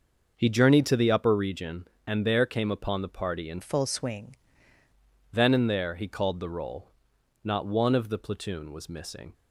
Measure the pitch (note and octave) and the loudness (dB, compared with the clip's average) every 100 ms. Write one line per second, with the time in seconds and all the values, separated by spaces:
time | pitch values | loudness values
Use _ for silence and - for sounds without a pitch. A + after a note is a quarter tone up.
0 | _ _ _ _ A#2 A2 C3 D3 C3+ B2+ | _ _ _ _ 0 4 6 6 6 2
1 | A#2 A2 A#2 G#2 G2 F#2 E2 F2 F2 _ | 4 4 4 2 0 -4 -8 -10 -14 _
2 | - G#2+ G#2+ A2+ B2+ A#2 G#2+ G2+ - G2 | -4 0 2 2 2 0 -2 -2 -2 -4
3 | F#2+ - F#2 E2+ D#2+ F2 - D3 C3+ - | -6 -6 -4 -4 -6 -10 -4 -2 -2 -4
4 | B2+ G#2 A#2 C3 _ _ _ _ _ _ | -6 -8 -14 -20 _ _ _ _ _ _
5 | _ _ _ A2 B2 C3 A#2 G2+ F2 F2 | _ _ _ 2 4 4 2 0 -2 -4
6 | G2+ - G2 F2 F2 E2+ C2+ C2+ - _ | -8 -2 -2 -2 -6 -6 -8 -10 -14 _
7 | _ _ _ _ G#2+ G#2 G2 G#2+ A#2+ B2+ | _ _ _ _ -4 -4 -2 0 2 2
8 | G#2+ G#2+ - G2+ - E2+ D2+ D2+ - E2 | 0 -8 -6 -8 -6 -8 -10 -14 -12 -12
9 | - - A1 - _ | -12 -14 -16 -20 _